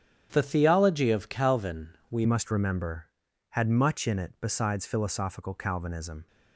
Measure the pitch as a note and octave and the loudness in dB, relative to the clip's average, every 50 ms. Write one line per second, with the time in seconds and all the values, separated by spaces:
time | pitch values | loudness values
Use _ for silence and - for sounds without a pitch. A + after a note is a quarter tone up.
0 | _ _ _ _ _ _ - D3 C3 - - D3+ D3 D#3 E3+ F#3+ G3+ G3 E3+ C#3+ | _ _ _ _ _ _ 0 0 0 2 2 4 6 6 6 6 4 4 4 4
1 | C#3 A#2 A2 G#2 F#2+ - - B2 C3+ C3 C3 A#2 G2 F#2 E2 D#2+ D#2+ D#2+ - _ | 2 2 2 2 0 -6 -4 0 2 2 2 2 0 -4 -6 -6 -10 -12 -16 _
2 | _ _ A#2+ A#2 A2+ A#2 A#2 A2+ - - A2 G#2 G2+ G2 F#2+ F2+ F2 E2+ D#2+ E2 | _ _ -2 0 2 2 2 2 0 0 0 0 2 0 0 -2 -4 -6 -6 -8
3 | - _ _ _ _ _ _ _ _ _ - A#2+ A#2 A2+ A#2 A#2+ C3+ D3+ D3 - | -12 _ _ _ _ _ _ _ _ _ -2 0 2 2 4 4 2 2 0 -2
4 | - A#2+ G#2+ F#2+ F2 - - _ - G#2+ - - A#2 G#2 G#2 G2 - - - A2 | -2 -2 -2 -2 -4 -6 -8 _ -6 -6 -4 -2 -2 -2 -2 -4 -4 -4 -2 -2
5 | G#2+ G2 - - G2 F#2+ - - - F#2+ F#2+ - - G2+ F2+ F2 F2 F2 E2+ E2 | -2 -2 -2 -4 -4 -6 -6 -8 -10 -10 -10 -6 -4 -4 -4 -4 -4 -6 -6 -6
6 | D#2+ E2+ D#2 D#2 D#2 _ _ _ _ _ _ | -8 -8 -10 -12 -14 _ _ _ _ _ _